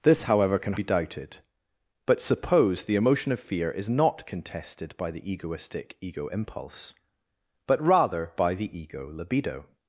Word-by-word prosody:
This, 160 0 +8
however, 100 -4 +4
can 100 - -4
be 100 +2 -3
doubted. - - -3 0.7
But - - +4
suppose 90 0 +3
the 105 - +1
emotion 130 +5 +3
of 125 - -2
fear 85 -4 -3
is 100 +2 -4
not 150 +7 +2
contested 90 -5 -6
by - - -4
the 80 +4 -10
egoistic 85 -4 -5
ego 85 -5 -8
impulse, 110 +1 -6 0.7
but - - +3
rather 120 - +3
by 90 +1 +2
the 100 -1 -6
ego 75 -4 -11
libido? 85 - -3
95 Hz, 150 wpm, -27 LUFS, 85-115 Hz, 0.7 s, This